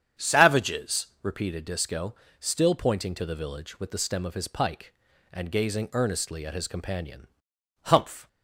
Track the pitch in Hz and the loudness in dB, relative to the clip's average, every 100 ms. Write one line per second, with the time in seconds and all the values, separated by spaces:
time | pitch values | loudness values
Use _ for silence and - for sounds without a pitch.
0 | _ _ - 139 165 139 104 76 - - | _ _ 2 8 8 8 0 -6 -4 -6
1 | - _ 101 - 101 82 80 87 - 85 | -6 _ -6 -2 -4 -4 -6 -6 -4 -4
2 | 92 - _ _ - - 170 180 131 101 | -6 -8 _ _ -6 2 4 4 2 2
3 | 95 87 82 80 76 71 80 - 98 - | -2 -4 -6 -4 -6 -8 -12 -10 -8 -4
4 | - 95 90 95 - - 113 76 - _ | -2 -2 -4 -6 -8 -2 -2 -2 -18 _
5 | _ _ _ - 87 107 110 104 107 120 | _ _ _ -10 -2 0 0 -2 -2 0
6 | 120 87 - 80 76 90 - 90 - 92 | 0 -2 -6 -8 -6 -6 -6 -8 -6 -6
7 | 78 73 - _ _ _ _ _ - 151 | -6 -14 -20 _ _ _ _ _ 6 6
8 | - - - _ | 6 -16 -20 _